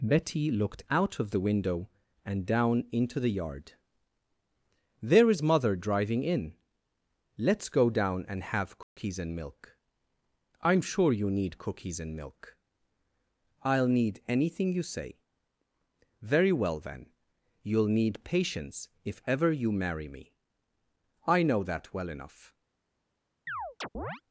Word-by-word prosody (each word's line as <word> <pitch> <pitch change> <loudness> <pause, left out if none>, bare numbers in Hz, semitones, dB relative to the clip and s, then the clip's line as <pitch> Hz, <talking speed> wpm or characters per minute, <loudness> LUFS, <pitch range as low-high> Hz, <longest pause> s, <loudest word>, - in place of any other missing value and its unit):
Betty 150 +5 +2
looked 105 -3 -2
out 185 +7 +2
of 110 - -2
the 100 - 0
window 95 -2 0 0.4
and 100 -1 -3
down 120 +4 +2
into 120 +4 0
the 125 -2 +1
yard. 80 -9 -6 1.3
"There 225 - +8
is 205 -9 +3
mother 155 -10 +4
driving 105 +6 0
in. 80 - -2 0.8
Let's - - +1
go 120 -1 +5
down 95 -5 0
and 95 -2 -6
have - - -3
cookies 95 -3 -8
and 85 -2 -6
milk. 80 -4 -12 0.8
I'm 175 +2 +5
sure 170 -5 +3
you 105 -3 -1
need 95 -3 -2
cookies 85 -4 -7
and 80 -1 -8
milk." 70 -4 -14 1.0
"I'll 135 -1 +3
need 120 -6 +2
anything 165 - +1
you 180 - 0
say." 170 - -8 1.0
"Very 155 - +4
well, 85 - 0
then, 65 -3 -13 0.5
you'll 105 0 +2
need 110 -1 +1
patience 165 - -3 0.2
if 105 -2 -8
ever 160 +7 +3
you 120 -8 0
marry 85 -6 -3
me." 70 -2 -18 0.9
"I 170 +1 +6
know 125 -11 +3
that 85 -3 -7
well 90 -2 -5
enough. 70 -4 -14
105 Hz, 130 wpm, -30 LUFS, 90-135 Hz, 1.3 s, There